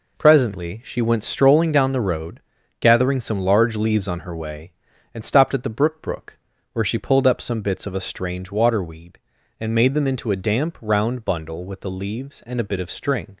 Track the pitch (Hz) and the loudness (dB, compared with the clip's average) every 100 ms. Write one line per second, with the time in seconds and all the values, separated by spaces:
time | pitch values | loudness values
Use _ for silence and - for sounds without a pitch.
0 | _ _ 151 156 120 95 85 107 - - | _ _ 6 6 4 -4 -8 -8 -6 -2
1 | 117 117 - - 135 151 165 147 135 135 | 0 0 -2 2 6 6 4 2 2 0
2 | 98 80 80 123 _ _ _ _ 117 117 | -2 -2 -6 -12 _ _ _ _ 4 4
3 | 127 135 - 104 95 104 117 110 110 107 | 4 0 -2 -2 4 4 4 0 0 0
4 | 98 87 87 85 78 76 82 _ _ _ | -2 -6 -6 -8 -8 -10 -14 _ _ _
5 | _ 117 - 143 135 131 123 110 151 _ | _ -12 2 2 4 0 -6 0 -2 _
6 | - 80 - _ _ _ _ 113 110 117 | -8 -8 -10 _ _ _ _ -4 -2 -4
7 | - 135 127 120 - 113 101 92 101 95 | 0 2 2 0 -4 -4 -2 -4 -4 -6
8 | - - 90 90 92 101 117 113 85 80 | -8 -6 -6 -6 -6 0 2 2 -4 -10
9 | 85 _ _ _ _ _ 113 113 127 143 | -18 _ _ _ _ _ -2 2 2 2
10 | 139 131 117 95 101 110 160 - 107 104 | -2 -2 -2 -2 0 0 -2 -6 0 0
11 | 110 123 104 85 80 82 92 98 98 92 | 0 -2 -4 -4 -4 -8 -8 -8 -6 -6
12 | 98 110 139 - - 123 107 92 87 - | -6 -8 -10 -14 -8 -6 -4 -4 -6 -6
13 | - 127 85 - | -4 -4 -6 -18